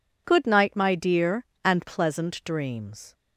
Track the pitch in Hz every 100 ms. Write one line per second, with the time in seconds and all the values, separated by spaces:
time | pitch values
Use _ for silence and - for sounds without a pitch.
0 | _ _ - 349 240 208 202 208 190 180
1 | 185 175 170 220 - _ 190 180 - -
2 | 160 147 165 - - 160 139 117 104 107
3 | - _ _